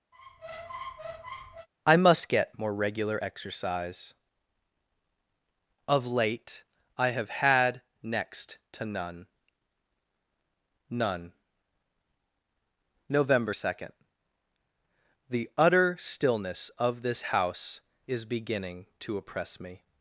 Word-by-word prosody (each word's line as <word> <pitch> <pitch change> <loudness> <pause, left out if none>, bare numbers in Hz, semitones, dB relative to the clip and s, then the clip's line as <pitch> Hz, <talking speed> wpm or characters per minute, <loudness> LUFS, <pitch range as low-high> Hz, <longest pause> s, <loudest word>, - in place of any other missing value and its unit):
I 155 +1 +9
must 175 -2 +7
get - - +1
more 110 -1 -3
regular 105 +1 -2
exercise. 90 0 -6 1.7
Of 140 -3 +3
late 120 -2 -2 0.3
I 125 0 +2
have 115 -4 -4
had 125 -2 +4 0.2
next 115 -1 -5
to 110 - -7
none 90 -4 -8 1.7
none. 90 -7 -3 1.8
November 135 -7 +3
second. - - -4 1.4
The 120 -2 -3
utter 180 +3 +6
stillness 100 -7 +1
of 120 0 -1
this 120 -1 +2
house 90 -1 0 0.3
is 120 -3 -4
beginning 105 -6 -6 0.2
to - - -4
oppress 95 - -7
me. 90 +1 -15
115 Hz, 85 wpm, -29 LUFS, 100-125 Hz, 1.8 s, I